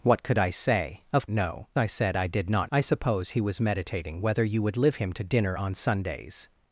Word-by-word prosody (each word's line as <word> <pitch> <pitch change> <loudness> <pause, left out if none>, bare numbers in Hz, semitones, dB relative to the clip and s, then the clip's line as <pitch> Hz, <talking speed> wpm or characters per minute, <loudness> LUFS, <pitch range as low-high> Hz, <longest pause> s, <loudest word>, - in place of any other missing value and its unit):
"What - - +4
could - - +2
I - - +3
say? - - +1
Of - - +3
know 100 -6 -3
I - - +3
said 95 0 0
I 90 0 +1
did 100 +2 -3
not. 105 +3 +1
I 140 - +5
suppose 105 -8 +1
he 120 - 0
was 100 -3 -1
meditating 95 -6 -2
whether 110 +1 +2
you 110 0 0
would 105 +2 -1
live 140 +3 +4
him 95 -5 -3
to 110 - -6
dinner 95 -2 +1
on 95 0 -4
Sundays!" 95 0 -2
100 Hz, 225 wpm, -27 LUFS, 95-110 Hz, -, I